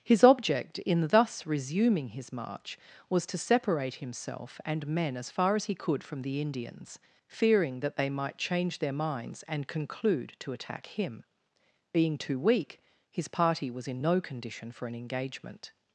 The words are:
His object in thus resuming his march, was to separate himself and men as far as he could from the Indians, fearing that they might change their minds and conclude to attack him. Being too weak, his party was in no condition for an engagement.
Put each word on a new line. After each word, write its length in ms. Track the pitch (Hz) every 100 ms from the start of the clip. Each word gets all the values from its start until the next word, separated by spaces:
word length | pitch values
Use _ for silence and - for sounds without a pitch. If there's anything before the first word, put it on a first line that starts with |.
His 200 | - 226
object 560 | 247 262 - 135 - -
in 280 | - 170 156
thus 380 | 214 233 -
resuming 640 | 165 147 131 170 240 185 127
his 240 | 113 120
march, 460 | 123 113 - - - - - _
was 200 | 185 -
to 100 | 170
separate 580 | - 240 214 156 131
himself 640 | - 127 117 - 127 123 -
and 220 | - 156 143
men 280 | 160 160
as 140 | 127 127
far 260 | - 185
as 100 | 208
he 100 | -
could 280 | 185 - 143
from 200 | - 139
the 180 | 135 139
Indians, 560 | 151 131 117 - - - _ _ _
fearing 540 | - 226 214 151 127
that 160 | 143 -
they 120 | 139
might 280 | 139 139 -
change 420 | - 180 180 -
their 140 | 143
minds 500 | 139 160 127 120 -
and 240 | - 151 139
conclude 680 | 160 147 - 220 156 - -
to 140 | -
attack 340 | 123 - 120 -
him. 360 | - 175 110 - _ _ _ _ _ _
Being 260 | 170 160 151
too 220 | - 131
weak, 400 | 170 240 147 - _ _ _
his 180 | - 156
party 420 | - 165 165 135
was 180 | 123 127
in 160 | 127
no 180 | 151 180
condition 520 | - 127 117 - 117
for 160 | - 120
an 80 | 117
engagement. 760 | 120 127 135 - 120 - - _ _